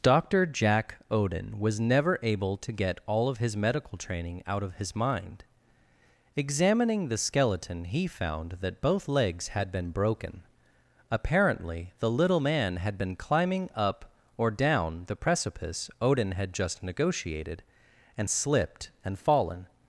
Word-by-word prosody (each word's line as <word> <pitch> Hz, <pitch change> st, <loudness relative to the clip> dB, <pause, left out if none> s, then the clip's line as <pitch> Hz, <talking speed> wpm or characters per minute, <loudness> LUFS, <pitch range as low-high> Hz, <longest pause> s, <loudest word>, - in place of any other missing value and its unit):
Doctor 185 Hz, +8 st, +6 dB
Jack 110 Hz, -6 st, +2 dB, 0.2 s
Odin 105 Hz, 0 st, -1 dB
was 110 Hz, 0 st, 0 dB
never 140 Hz, +10 st, +4 dB
able 100 Hz, -3 st, 0 dB
to 100 Hz, -, -8 dB
get 95 Hz, -5 st, -1 dB
all 110 Hz, +4 st, +2 dB
of 135 Hz, -, -3 dB
his 115 Hz, -1 st, -1 dB
medical 110 Hz, -1 st, -1 dB
training 85 Hz, 0 st, -7 dB
out 100 Hz, +1 st, -2 dB
of 95 Hz, -2 st, -7 dB
his 95 Hz, -4 st, -6 dB
mind. -, -, -2 dB, 0.9 s
Examining 185 Hz, -, +3 dB
the 110 Hz, -2 st, -1 dB
skeleton 95 Hz, -, +1 dB
he 155 Hz, -, -1 dB
found 85 Hz, -, -6 dB
that 95 Hz, -2 st, -5 dB
both 180 Hz, -1 st, +2 dB
legs 95 Hz, -12 st, +1 dB
had 100 Hz, -3 st, -3 dB
been 90 Hz, -2 st, -4 dB
broken. 105 Hz, +5 st, -2 dB, 0.7 s
Apparently, 85 Hz, +2 st, +1 dB
the 115 Hz, -, +1 dB
little 170 Hz, +9 st, +4 dB
man 140 Hz, -, +1 dB
had 100 Hz, +2 st, -4 dB
been 95 Hz, -2 st, -4 dB
climbing 180 Hz, -, +1 dB
up 100 Hz, -3 st, -1 dB, 0.3 s
or 115 Hz, 0 st, +3 dB
down 105 Hz, -, +1 dB
the -, -, -5 dB
precipice -, -, -1 dB
Odin 120 Hz, -5 st, +3 dB
had 95 Hz, 0 st, -4 dB
just 90 Hz, -1 st, -3 dB
negotiated 90 Hz, -, -3 dB, 0.6 s
and -, -, -2 dB
slipped -, -, +1 dB
and 95 Hz, +1 st, -6 dB
fallen. 95 Hz, -, +2 dB
105 Hz, 145 wpm, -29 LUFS, 90-140 Hz, 0.9 s, Doctor